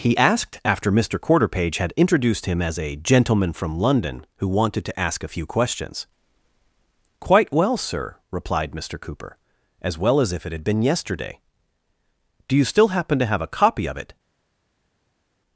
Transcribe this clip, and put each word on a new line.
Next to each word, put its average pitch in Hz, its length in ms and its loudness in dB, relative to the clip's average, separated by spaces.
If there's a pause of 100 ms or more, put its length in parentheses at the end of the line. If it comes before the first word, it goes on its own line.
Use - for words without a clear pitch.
he 117 160 2
asked, 175 480 2
after 98 300 0
Mister 107 260 0
Quarterpage 92 560 2
had 87 220 -4
introduced 135 480 2
him 87 160 0
as 82 180 -2
a 73 160 -6
gentleman 104 560 4
from 80 260 -4
London 90 480 0 (120)
who 101 100 -2
wanted 101 380 0
to - 120 -8
ask 85 280 -4
a - 80 -14
few 80 120 -6
questions. - 640 -4 (1120)
"Quite 208 320 2
well, 185 240 2
sir," 69 400 -6 (160)
replied 80 420 -4
Mister 80 240 -10
Cooper. - 400 -12 (440)
"As 82 160 -4
well 120 240 2
as 101 100 0
if 87 140 -6
it 80 80 -6
had 80 100 -8
been 107 200 0
yesterday." 95 580 -4 (1040)
"Do 131 80 0
you 143 80 6
still 202 320 4
happen 160 240 0
to 127 60 2
have 104 160 0
a - 140 -8
copy 156 340 2
of 69 80 -8
it?" - 160 -12 (1400)